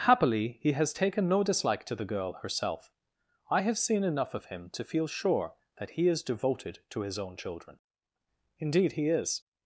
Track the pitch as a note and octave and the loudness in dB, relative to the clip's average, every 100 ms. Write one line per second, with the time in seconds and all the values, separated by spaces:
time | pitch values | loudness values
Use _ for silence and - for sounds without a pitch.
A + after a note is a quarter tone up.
0 | - B3 C#3 A2 A2+ - D3+ C#3 D3+ - | 6 6 6 4 0 0 0 2 0 2
1 | G3 G#3+ F3 G3 G3+ F#3 B2+ G#2 - A2+ | 0 2 2 2 2 2 0 -2 -4 -6
2 | G2 G#2 F#2 F2+ G2 - G2+ E2 - _ | -2 -2 -2 -6 -6 -2 -2 -4 -10 _
3 | _ _ _ _ - E3+ G3 A3 - G#3+ | _ _ _ _ -2 0 0 -2 0 0
4 | F#3+ C#3+ B2+ G#2 - F2+ F2+ - A#2 D#3+ | 2 0 -2 -6 -8 -12 -10 -10 -4 -2
5 | D#3+ - G3 B2+ E2 - _ - - - | -2 -2 0 2 0 -8 _ -12 -8 0
6 | F3 D#3+ - A#2 C3+ B2+ F2+ - _ A#2 | 2 2 -2 0 0 -2 -6 -12 _ -6
7 | G2+ F#2+ F#2+ F2+ G2 E2+ - C#2 _ _ | -4 -4 -6 -8 -8 -8 -12 -20 _ _
8 | _ _ _ _ _ _ D#3 D#3+ F3+ - | _ _ _ _ _ _ 0 2 2 0
9 | D3 D#3+ F#2 - _ _ | 0 0 0 -6 _ _